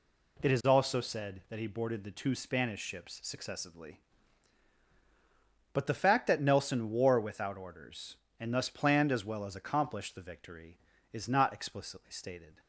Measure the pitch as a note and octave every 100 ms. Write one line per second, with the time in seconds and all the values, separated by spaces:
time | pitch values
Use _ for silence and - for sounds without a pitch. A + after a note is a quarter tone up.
0 | _ _ _ - C#3+ C3 C3+ C3+ C3 B2+
1 | - A2 G2+ F#2 _ A2 A2 G2 A2+ A2+
2 | G2+ F#2 C#3 B2+ - B2+ B2 G2 - F2+
3 | - - - - - F#2 F2+ E2 D#2 -
4 | _ _ _ _ _ _ _ _ _ _
5 | _ _ _ _ _ _ _ C#3 C3 C#3+
6 | F#3+ A#3+ - D3+ C#3 C#3 C#3 B2 A2 A2+
7 | C3 B2 G#2 - G2+ F#2+ F#2 E2+ B1 -
8 | - - _ _ A2+ B2 B2+ - D3 D3
9 | D3 B2 G2+ G#2+ G2+ - - D3 C3+ G#2
10 | - - F2 E2+ - E2 E2 F2+ _ _
11 | _ A2+ G#2 C3+ C3+ G#2+ - G#2 - F#2+
12 | _ - G2 F2 D#2+ D2+